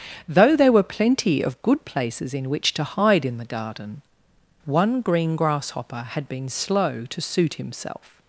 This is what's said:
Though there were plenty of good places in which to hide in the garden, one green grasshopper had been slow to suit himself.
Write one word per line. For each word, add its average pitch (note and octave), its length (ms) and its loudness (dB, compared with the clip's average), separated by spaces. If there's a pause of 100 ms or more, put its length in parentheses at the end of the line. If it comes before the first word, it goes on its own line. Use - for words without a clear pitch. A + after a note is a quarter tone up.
(260)
Though G3 280 6
there C4+ 160 6
were G#3+ 120 6
plenty G#3+ 580 2
of C3+ 200 -4
good C#4 240 2
places B2+ 480 -4
in C3 160 -4
which - 240 -2
to D#3 100 -4
hide F#3+ 420 2
in A#2+ 120 -4
the A#2 80 -8
garden, A2 560 -10 (640)
one G3+ 360 2
green E3 360 0
grasshopper C#3+ 760 -4
had C#3+ 180 -8
been C3 200 -8
slow C3+ 580 -2
to - 140 -10
suit - 340 0
himself. - 640 -12 (100)